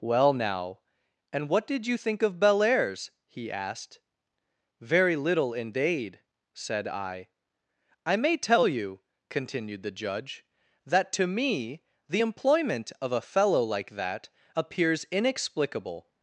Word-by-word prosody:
"Well 125 +5 +5
now, 95 -7 -3 0.5
and 140 +1 -3
what 205 +7 +2
did 275 -5 -3
you 245 0 +1
think 220 -2 -2
of 200 -5 +1
Bellairs?" 205 - +4 0.2
he 115 -3 -10
asked. 95 -1 -7 0.8
"Very 170 +7 +4
little 150 -4 +1
indeed," 120 - -2 0.3
said 105 -2 -4
I. 95 -1 -7 0.8
"I 175 +4 +3
may 305 +10 +3
tell 235 -4 +5
you," 100 - -2 0.3
continued 115 -8 -6
the 105 - -5
judge, 105 +6 -7 0.4
"that 185 +2 +2
to 190 -1 +2
me, 180 - -2 0.2
the 205 +5 +2
employment 230 - +1
of 130 -1 -4
a 120 -2 0
fellow 195 -7 +3
like 100 -3 -3
that - - -6 0.3
appears 160 0 0
inexplicable. 255 +8 -2
155 Hz, 130 wpm, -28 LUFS, -, 0.8 s, Well